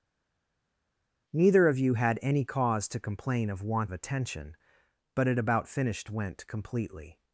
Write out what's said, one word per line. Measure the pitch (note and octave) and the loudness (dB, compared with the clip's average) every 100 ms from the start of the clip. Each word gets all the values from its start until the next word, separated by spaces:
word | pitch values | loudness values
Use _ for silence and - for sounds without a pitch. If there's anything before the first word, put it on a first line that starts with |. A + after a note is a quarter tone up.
| _ _ _ _ _ _ _ _ _ _ _ _ _ | _ _ _ _ _ _ _ _ _ _ _ _ _
Neither | D3+ F#3 F#3+ E3+ | 4 6 8 6
of | C3 | 4
you | C3 A#2 | 2 2
had | A#2+ A2+ | 2 2
any | C3+ C#3+ B2+ | 0 0 0
cause | C3+ B2 G#2+ - | 0 0 0 -2
to | A2 | -6
complain | - G2+ - B2 G#2+ | -6 -6 -4 -2 -2
of | F#2+ | -4
want | G#2 A2 G#2 | -2 -2 -2
attention, | F2+ - C3+ B2 - D2+ D#2+ _ _ _ _ _ | -6 -6 -4 -4 -8 -12 -16 _ _ _ _ _
but | - B2+ | 0 2
it | A#2+ | 2
about | A2+ A2+ - | 2 0 0
finished | - C3 G#2 - | -2 -2 -4 -6
went | G#2+ G2 - - | -4 -4 -8 -10
completely. | A2 - A#2+ G#2 D#2+ D2+ - _ | -10 -4 -4 -4 -8 -16 -20 _